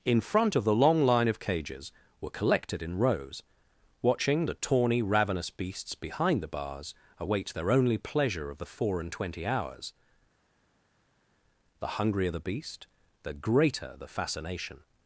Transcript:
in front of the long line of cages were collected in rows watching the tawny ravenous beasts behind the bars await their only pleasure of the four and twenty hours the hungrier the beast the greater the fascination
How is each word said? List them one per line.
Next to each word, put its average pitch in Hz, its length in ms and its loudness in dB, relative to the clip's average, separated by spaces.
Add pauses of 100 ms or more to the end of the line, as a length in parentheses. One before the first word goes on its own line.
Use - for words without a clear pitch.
in 120 160 4
front 214 360 2
of 117 80 2
the 107 100 4
long 147 320 6
line 120 220 4
of 110 120 0
cages 73 520 -4 (280)
were 73 120 -8
collected - 500 0
in 85 160 -4
rows 87 460 0 (580)
watching 143 440 2
the - 100 -2
tawny 120 460 2
ravenous 101 500 2
beasts - 420 -8
behind 156 480 0
the 76 60 -8
bars 71 480 -8 (240)
await 95 340 -2
their 85 160 -2
only 123 300 4
pleasure 92 500 -2
of 71 80 -10
the 85 80 -8
four 98 340 -2
and 82 120 -6
twenty 85 340 -6
hours 92 480 -4 (1900)
the - 80 -4 (100)
hungrier 98 340 2
the 82 80 -4
beast - 480 -8 (360)
the 73 100 -8
greater 107 640 0
the 69 100 -12
fascination 85 720 -6 (260)